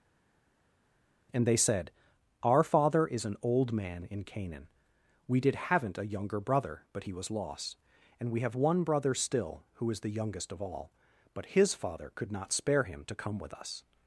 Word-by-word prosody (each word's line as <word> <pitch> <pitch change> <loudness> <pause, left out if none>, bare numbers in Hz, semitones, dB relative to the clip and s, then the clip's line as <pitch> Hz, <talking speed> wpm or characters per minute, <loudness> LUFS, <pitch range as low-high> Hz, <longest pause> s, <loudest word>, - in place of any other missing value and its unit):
And 120 -1 +2
they 115 0 +6
said: - - +4 0.5
"Our 125 +7 +7
father 160 0 +5
is 115 -2 -3
an 100 -2 -4
old 120 0 +3
man 90 -5 -4
in 100 0 -8
Canaan. 85 -8 -10 0.6
We 125 +1 +3
did 135 0 +4
haven't 175 - +1
a 100 - -4
younger 105 0 -4
brother, 135 +7 0
but 100 -1 -8
he 100 - -8
was 90 +2 -7
lost; 105 -4 -5 0.4
and 120 0 -3
we 115 - 0
have 125 -1 -2
one 160 +7 +4
brother 145 -4 +2
still, - - -1
who 115 -1 -2
is 110 - -3
the 110 - -4
youngest 105 -4 -5
of - - -9
all, - - -8 0.4
but - - -9
his 195 0 +6
father - - -8
could 105 - -6
not 95 -1 -7
spare 145 -2 +4
him 70 -9 -12
to - - -8
come 105 0 -5
with - - -11
us." - - -9
115 Hz, 190 wpm, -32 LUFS, 100-135 Hz, 0.6 s, Our